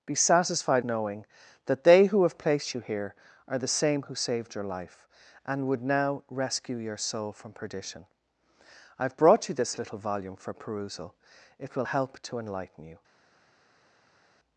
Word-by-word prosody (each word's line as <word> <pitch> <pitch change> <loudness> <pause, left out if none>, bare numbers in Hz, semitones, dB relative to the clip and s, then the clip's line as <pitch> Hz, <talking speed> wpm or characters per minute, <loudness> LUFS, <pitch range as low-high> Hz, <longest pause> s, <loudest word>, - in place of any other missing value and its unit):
Be 145 - -6
satisfied 170 -7 +4
knowing, 110 -3 -4 0.4
that 135 0 -1
they 180 +3 +11
who 200 -1 +3
have 170 -1 +2
placed 145 -4 0
you 125 - -5
here 105 -3 -6 0.3
are 130 - -2
the 130 +1 -5
same 145 +1 +2
who 140 -2 -12
saved 115 -2 -3
your 105 - -7
life, 90 -3 -11 0.4
and 135 0 -3
would 135 -3 -1
now 140 +1 0
rescue 130 -1 -3
your 110 -2 -8
soul 105 -1 -4
from 110 +2 -18
perdition. 95 -3 -11 0.9
I've 130 +1 -3
brought 210 +8 +7
you 185 - -5
this 125 -4 -2
little 115 -1 -8
volume 100 -2 -6
for - - -11
perusal. 100 -3 -10 0.4
It - - -14
will - - -2
help 135 -1 -3
to 120 - -7
enlighten 95 -6 -10
you." 80 +1 -19
125 Hz, 160 wpm, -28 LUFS, 105-140 Hz, 0.9 s, they